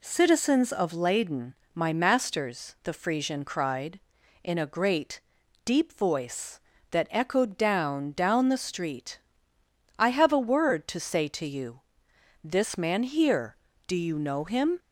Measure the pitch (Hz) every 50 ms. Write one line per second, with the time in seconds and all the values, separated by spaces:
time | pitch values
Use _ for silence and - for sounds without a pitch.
0 | - - - - 349 339 330 302 - - 277 262 254 233 269 - 180 165 170 170
1 | 175 175 190 226 226 175 147 127 120 127 - _ _ _ _ 170 165 160 160 165
2 | 175 185 226 254 - - - 170 139 123 123 - - - - _ _ 180 160 -
3 | - 180 160 151 143 - 156 143 143 - - 160 139 135 131 131 139 160 175 196
4 | _ _ _ _ _ _ _ _ _ - 175 170 151 139 - 170 185 202 185 156
5 | 139 _ - - _ _ _ _ _ _ _ _ _ - 247 294 330 - - -
6 | 208 180 156 135 123 120 - - - - - - _ _ _ _ _ _ - 170
7 | 156 - - 214 254 - - 262 254 220 185 - 220 214 202 185 160 143 143 139
8 | 139 147 143 - 180 190 220 247 262 262 262 254 - - - - 180 160 139 117
9 | _ - - - _ _ _ _ _ _ _ _ _ _ _ _ _ _ _ -
10 | 220 240 247 277 320 311 302 277 247 220 254 302 320 294 190 156 - - - 170
11 | - - - 170 151 143 - - 160 147 139 139 131 117 117 127 _ _ _ _
12 | _ _ _ _ _ _ _ _ - 156 170 185 220 - - - 170 165 175 208
13 | 247 254 294 320 320 294 220 135 117 110 - _ _ _ _ _ _ - 185 175
14 | 170 165 160 151 147 147 139 143 156 175 220 254 277 320 359 359 _ _